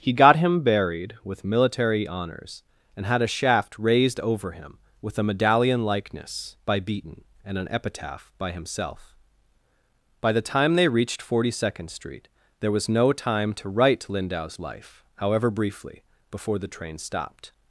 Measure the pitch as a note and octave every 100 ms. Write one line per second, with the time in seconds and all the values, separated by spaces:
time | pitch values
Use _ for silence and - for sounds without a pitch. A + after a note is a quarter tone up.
0 | C3+ B2 C#3 D#3 F3 F3 B2 G#2+ F#2 E2+
1 | G2 A2 F#2+ F#2+ G2 A2 B2+ - A#2 G#2+
2 | G#2 F2+ E2+ - - - _ _ _ -
3 | G2+ B2 A#2 - C3 A#2 - - A2 A#2
4 | C3 - A2+ A2 F#2+ E2 D2 - _ _
5 | G#2+ - G#2+ G2 G#2+ A2+ B2 B2+ G#2+ G2+
6 | - - D2+ - - - - G2+ F#2+ G2+
7 | E2 - _ _ F#2+ G2 F#2 A#2+ G2+ -
8 | D2 C#2+ - _ F#2 F2 D#2+ - E2 -
9 | - _ _ _ _ _ _ _ _ _
10 | _ _ A2 A2+ - C#3 D3 E3+ F3 A#2
11 | A#2+ - - A#2 A#2 - G#2+ - E2 -
12 | - C2 _ _ _ _ G#2+ G#2 G#2+ A2+
13 | B2+ C#3 B2+ G#2+ G#2+ G#2 G2 G2+ C3+ B2
14 | - G2 F#2 F2 D#2+ - D#2+ - - -
15 | _ - G2+ A2 A#2+ G#2+ G#2 - - -
16 | _ _ _ G2+ - G2+ F#2 - E2 D#2+
17 | - F#2 C#2+ _ - _ _